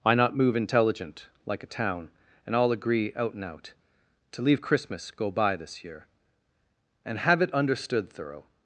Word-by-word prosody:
Why 110 Hz, +1 st, +6 dB
not 120 Hz, 0 st, +4 dB
move 130 Hz, -3 st, +3 dB
intelligent, 110 Hz, -, 0 dB, 0.2 s
like -, -, -5 dB
a -, -, -14 dB
town, 85 Hz, -4 st, -4 dB, 0.4 s
and 115 Hz, -, -3 dB
all 120 Hz, 0 st, +4 dB
agree 115 Hz, -1 st, -1 dB
out 120 Hz, -1 st, -2 dB
and 100 Hz, -, -10 dB
out 80 Hz, -7 st, -13 dB, 0.6 s
to -, -, -10 dB
leave 145 Hz, +1 st, +4 dB
Christmas -, -, -2 dB
go 110 Hz, -2 st, -4 dB
by 100 Hz, 0 st, +1 dB
this 80 Hz, -3 st, -13 dB
year? -, -, -15 dB, 1.0 s
And 115 Hz, -2 st, -6 dB
have 175 Hz, +7 st, +5 dB
it 185 Hz, -, +1 dB
understood, 140 Hz, -2 st, 0 dB
thorough?" 75 Hz, +1 st, -13 dB
115 Hz, 175 wpm, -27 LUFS, 100-120 Hz, 1.0 s, Why